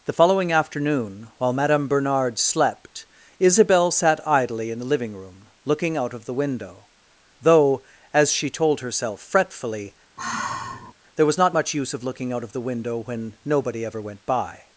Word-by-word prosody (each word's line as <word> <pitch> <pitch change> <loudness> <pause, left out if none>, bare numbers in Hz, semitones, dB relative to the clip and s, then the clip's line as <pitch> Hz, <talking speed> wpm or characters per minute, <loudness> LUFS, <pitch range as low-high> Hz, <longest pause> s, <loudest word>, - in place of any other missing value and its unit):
The - - -4
following 180 +1 +4
afternoon, 145 -9 -1
while 125 0 0
Madame 145 +1 +2
Bernard 135 -5 0
slept, - - 0 0.3
Isabel 185 -2 +6
sat 155 -2 +2
idly 120 -6 +1
in 115 - -7
the 125 - -8
living 120 -6 -2
room, 95 +2 -19
looking 160 +3 -1
out 125 -4 -3
of 115 -2 -14
the 130 - -7
window, 120 -10 -5 0.5
though, 145 -5 +5 0.3
as 150 0 +5
she 150 -1 +1
told 155 -1 +1
herself 115 -5 -4
fretfully, 110 - -2 1.2
there 155 - +5
was 150 +3 +1
not 180 -2 +4
much 160 - +1
use 140 -4 -3
of - - -7
looking 125 0 -6
out 120 -1 -4
of 115 -4 -12
the 130 - -6
window 120 -1 -5
when 115 -2 -9
nobody 125 -6 -1
ever 110 0 -8
went 105 -1 -14
by. - - -3
130 Hz, 165 wpm, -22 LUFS, 115-150 Hz, 1.2 s, Isabel